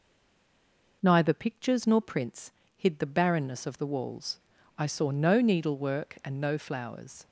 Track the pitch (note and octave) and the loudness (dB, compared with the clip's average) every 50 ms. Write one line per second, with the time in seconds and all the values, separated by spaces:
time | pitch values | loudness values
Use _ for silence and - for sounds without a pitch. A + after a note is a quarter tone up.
0 | _ _ _ _ _ _ _ _ _ _ _ _ _ _ _ _ _ _ _ _ | _ _ _ _ _ _ _ _ _ _ _ _ _ _ _ _ _ _ _ _
1 | - F#3 F3 E3+ D#3+ E3 D3 _ - A3+ _ _ - C4 B3+ A#3+ - A3 A3 A3 | 4 6 6 8 6 4 2 _ -2 -8 _ _ 0 0 0 2 4 4 2 2
2 | - - - C#3+ B2 A#2 _ - - - _ _ _ _ _ _ - F#3+ D#3 D3 | 2 0 -4 -4 -4 -4 _ -14 -20 -20 _ _ _ _ _ _ -2 -2 0 0
3 | D#3 C#3 C#3+ F3 F3 F3+ E3+ D#3+ C#3 C3 B2+ - - D3+ B2 _ D3+ C#3+ C#3+ C3 | -6 -2 0 2 2 2 2 0 -2 -4 -8 -8 -8 -10 -6 _ -6 -4 -4 -4
4 | A#2+ A#2+ A#2 B2 - - - _ _ _ _ _ _ _ _ - D3+ D3 - - | -4 -6 -8 -10 -10 -12 -12 _ _ _ _ _ _ _ _ -4 -4 -4 -2 -2
5 | D#3+ C#3 C#3 C#3+ D3+ E3+ G3 A#3+ B3+ A3+ F#3+ E3+ D#3 D#3+ C#3+ C3+ C#3+ C#3 C3+ D3 | -2 0 0 2 2 4 4 4 4 4 2 2 0 -2 -2 -2 -2 -4 -2 -4
6 | D#3 _ - - - C#3 C3+ C#3 C#3+ D3 D3+ D3+ - - D3+ B2+ A#2+ A2+ G#2+ A#2 | -6 _ -16 -14 -10 -8 -6 -4 -2 -2 -4 -4 -6 -6 -8 -6 -6 -10 -10 -12
7 | A#2 C3 - - - _ | -16 -16 -18 -20 -20 _